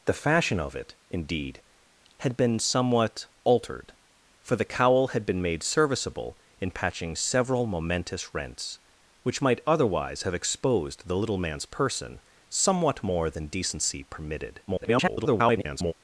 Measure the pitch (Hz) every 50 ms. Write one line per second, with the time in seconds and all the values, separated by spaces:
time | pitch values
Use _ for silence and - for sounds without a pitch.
0 | _ - 101 - - 143 156 170 160 - 117 90 73 71 67 64 60 - - _
1 | _ _ - 90 80 71 85 76 71 67 - - _ _ _ _ _ _ _ _
2 | _ _ _ - - - 123 - 127 120 113 110 - - - 127 127 127 120 117
3 | 113 107 - - - - _ _ _ 127 123 113 - - 64 62 - - - _
4 | _ _ _ _ _ _ _ _ _ - 127 104 107 - - - 127 127 127 131
5 | 131 127 - 120 107 110 95 92 90 87 82 78 - - - 156 156 143 131 -
6 | - - - 71 57 60 - _ _ _ _ _ 98 87 - - - 90 - -
7 | 87 85 80 - - - - 127 123 123 131 123 123 113 92 82 80 82 87 90
8 | 90 - 95 90 - - - 78 71 62 58 - - - - - _ _ _ _
9 | _ _ _ _ _ 131 117 - 143 131 123 - - 151 160 156 139 107 87 78
10 | 69 67 71 - - 95 87 85 - - - - - 139 123 98 76 69 - -
11 | - 87 90 95 107 110 101 95 90 80 78 73 - _ - - 139 127 - -
12 | - - - - _ _ _ _ _ _ - - - 202 190 180 170 147 - -
13 | - 95 90 85 82 80 - 82 78 76 - 95 87 - - 80 - - - 71
14 | 69 _ - - 80 76 78 71 71 58 - - _ - 98 - - 104 117 127
15 | - 180 - - 113 143 123 95 117 120 117 98 - 76 71 78 87 85 - _